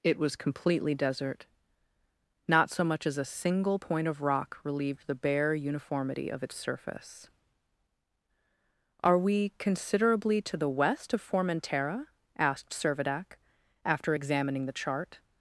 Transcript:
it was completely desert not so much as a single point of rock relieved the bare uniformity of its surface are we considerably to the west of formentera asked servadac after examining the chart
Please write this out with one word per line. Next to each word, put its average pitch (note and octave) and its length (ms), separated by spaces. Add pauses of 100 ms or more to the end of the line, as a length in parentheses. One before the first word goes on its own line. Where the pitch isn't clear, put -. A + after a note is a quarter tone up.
it E3 140
was D3 180
completely D3+ 600
desert C3+ 500 (1000)
not D#3+ 220
so - 140
much D#3+ 220
as C#3+ 120
a C#3 80
single F#3+ 520
point D#3+ 300
of D3 160
rock C#3 400
relieved C#3+ 440
the C#3+ 80
bare C#3+ 400
uniformity C#3 720
of C3+ 140
its - 120
surface - 720 (1700)
are F3+ 160
we G3+ 400
considerably G#3+ 840
to - 140
the D3+ 120
west C#3+ 440
of A3+ 80
formentera E3+ 840 (300)
asked C#3 340
servadac C#3+ 680 (460)
after D#3 300
examining C#3 520
the C3+ 80
chart - 460 (220)